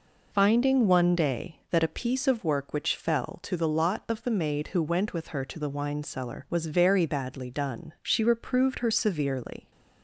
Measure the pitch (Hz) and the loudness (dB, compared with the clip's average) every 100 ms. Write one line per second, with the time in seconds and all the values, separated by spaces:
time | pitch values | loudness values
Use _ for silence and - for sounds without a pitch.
0 | _ _ _ - 202 233 262 269 208 180 | _ _ _ 2 4 4 4 4 6 6
1 | 175 175 147 123 - - _ 170 160 - | 6 4 2 0 -6 -12 _ 0 0 -2
2 | 233 254 - 226 165 143 - 147 - - | -2 0 0 0 0 -2 -2 -4 -4 -4
3 | - 147 - - - 165 160 156 165 220 | -2 -2 -2 -10 -6 -2 0 2 0 -2
4 | - 220 247 214 151 147 151 180 151 170 | -4 -4 -2 0 0 -2 -2 -2 0 0
5 | 208 165 - 143 135 156 147 143 143 147 | 0 -4 -6 -6 -6 -6 -4 -4 -4 -4
6 | 147 - 123 - - 170 156 165 180 196 | -6 -6 -6 -8 -4 -4 0 2 4 4
7 | 160 143 131 131 127 123 143 120 - - | 2 0 -4 -6 -6 -4 -4 -4 -10 -14
8 | - - 220 233 - 254 262 - 233 - | -4 0 2 0 0 2 2 0 -2 0
9 | 214 156 139 131 - - _ _ _ _ | 0 0 -2 -2 -6 -12 _ _ _ _